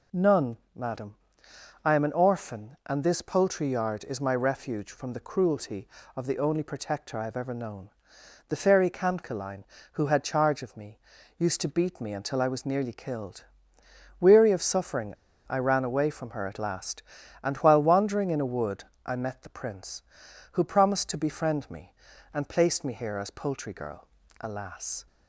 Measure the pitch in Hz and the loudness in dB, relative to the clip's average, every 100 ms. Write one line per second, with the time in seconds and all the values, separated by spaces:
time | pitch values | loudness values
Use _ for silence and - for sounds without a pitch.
0 | _ 180 202 196 127 113 _ - 120 110 | _ 2 6 6 4 -4 _ -8 -6 -6
1 | 104 - _ _ - - - - 156 151 | -10 -16 _ _ -20 -20 -20 -4 2 4
2 | 147 160 185 190 - 110 107 139 - 139 | 2 4 4 4 -4 -12 -12 -18 -4 0
3 | 156 - - 185 190 - 147 123 110 107 | 0 0 0 2 2 0 -2 0 -2 -4
4 | - 131 135 127 131 131 - 107 101 - | -8 -4 -2 2 0 -2 -6 -8 -8 -12
5 | 127 117 - 190 180 143 - 101 - - | -10 -10 -4 0 2 0 -4 -10 -12 -20
6 | - - 127 131 147 156 147 139 - 151 | -14 -10 -4 0 0 0 -4 -8 -6 -6
7 | - 113 110 123 123 120 113 101 98 _ | -6 -8 -6 -6 -6 -8 -8 -10 -16 _
8 | _ - - - _ 151 196 196 180 - | _ -20 -20 -20 _ 0 4 6 4 0
9 | 185 180 - 110 98 98 - - - - | -4 -4 -6 -8 -6 -12 -16 -20 -12 -4
10 | 143 147 - 151 151 143 123 - 104 107 | 2 2 2 2 2 0 -8 -14 -18 -20
11 | _ - - _ 170 - 156 170 180 - | _ -20 -20 _ -2 0 -2 0 -2 -4
12 | 113 101 - 131 127 127 139 139 127 - | -8 -6 -4 0 0 -2 -4 -2 -4 -6
13 | - 117 98 - - _ _ _ _ - | -8 -8 -8 -12 -20 _ _ _ _ -20
14 | - - 180 214 226 185 - 185 - 131 | -20 4 8 10 8 4 2 0 -2 -6
15 | 104 - _ _ - 135 127 131 131 131 | -6 -12 _ _ -6 -2 2 2 0 0
16 | 151 - 120 113 98 - 104 92 - - | -2 -4 -12 -6 -6 -4 -6 -6 -10 -12
17 | _ - - - 135 139 160 151 151 180 | _ -20 -20 -8 -6 4 6 6 6 4
18 | 208 202 196 151 131 123 110 98 - _ | 4 -2 -2 -2 -2 0 -2 -4 -12 _
19 | - 123 127 - - - 120 98 - - | -8 -6 -6 -8 -20 -10 -10 -10 -14 -16
20 | _ - - - - - 170 202 196 196 | _ -20 -20 -20 -6 -2 2 4 4 2
21 | - 156 156 - 160 151 - 80 - _ | -4 -4 -6 -2 -2 -2 -6 -16 -18 _
22 | - - - 147 139 - 170 - 139 107 | -20 -20 -10 -8 -4 2 2 2 -6 -6
23 | 113 101 101 - 143 135 - 95 76 73 | -6 -6 -8 -8 -6 -6 -10 -10 -12 -12
24 | _ _ _ - 113 101 98 - - - | _ _ _ -14 -10 -10 -10 -12 -10 -10
25 | - _ | -12 _